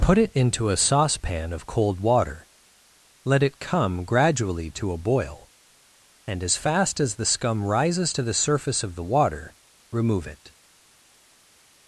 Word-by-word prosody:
Put 180 +4 +5
it 225 -1 +4
into 125 -5 +1
a 95 - 0
saucepan 95 - +2
of 85 - -11
cold 105 -5 -1
water, 115 0 +1 0.8
let 140 +2 +3
it 140 0 0
come 95 - -2
gradually 110 - +1
to 90 +5 -5
a 85 - -6
boil, 115 +9 -3 0.7
and 90 -1 -6
as 90 0 +3
fast 170 +5 0
as 135 -8 0
the 110 - -6
scum 110 -3 +1
rises 160 - +1
to 140 - -2
the 115 -2 -3
surface 140 -4 +1
of 100 -6 -8
the 85 - -9
water, 140 - 0 0.4
remove 115 -7 -1
it. 75 -1 -17
115 Hz, 150 wpm, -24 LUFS, 90-140 Hz, 0.8 s, Put